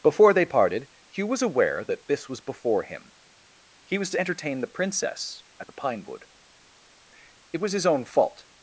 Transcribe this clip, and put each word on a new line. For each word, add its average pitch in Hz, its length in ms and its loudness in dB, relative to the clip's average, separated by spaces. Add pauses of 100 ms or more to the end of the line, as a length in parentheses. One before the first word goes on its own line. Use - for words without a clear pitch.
Before 202 300 8
they 180 120 4
parted, 107 420 2 (220)
Hugh 196 180 -6
was 247 140 -4
aware 107 440 2
that - 220 -6
this 143 200 -2
was 127 140 -10
before - 420 -2
him: - 280 -14 (720)
he 190 140 -4
was 196 140 -4
to - 100 -2
entertain 160 420 -6
the 120 60 -4
princess - 760 -8 (160)
at - 100 -16
the - 60 -20
Pinewood. 107 520 -10 (1300)
It 160 80 -8
was 196 120 -4
his 185 140 -4
own 143 180 0
fault. - 420 -2 (160)